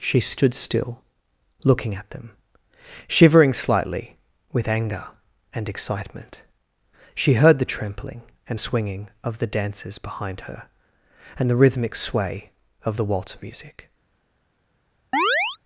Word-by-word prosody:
She 130 Hz, -, +2 dB
stood 125 Hz, +1 st, +2 dB
still, 120 Hz, -2 st, -1 dB, 0.6 s
looking 130 Hz, -5 st, +2 dB
at 100 Hz, +1 st, -12 dB
them, 115 Hz, -4 st, -15 dB, 0.8 s
shivering 160 Hz, -4 st, +7 dB
slightly -, -, -1 dB, 0.3 s
with 115 Hz, -, -2 dB
anger 110 Hz, -3 st, -3 dB, 0.5 s
and -, -, -6 dB
excitement. -, -, -5 dB, 0.7 s
She 135 Hz, -, +2 dB
heard 155 Hz, +4 st, +7 dB
the 130 Hz, -, -2 dB
trampling 105 Hz, +3 st, -8 dB, 0.2 s
and 115 Hz, -3 st, -2 dB
swinging 105 Hz, -3 st, -2 dB, 0.2 s
of 115 Hz, -2 st, -6 dB
the 115 Hz, -, -2 dB
dancers 100 Hz, -2 st, -4 dB
behind 100 Hz, -2 st, -10 dB
her, -, -, -14 dB, 0.7 s
and 130 Hz, -, 0 dB
the 120 Hz, -, +1 dB
rhythmic 125 Hz, -3 st, +3 dB
sway -, -, -1 dB, 0.3 s
of 110 Hz, 0 st, -4 dB
the 115 Hz, -, -1 dB
waltz 100 Hz, -2 st, -5 dB
music. -, -, -15 dB
115 Hz, 120 wpm, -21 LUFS, 105-130 Hz, 0.8 s, shivering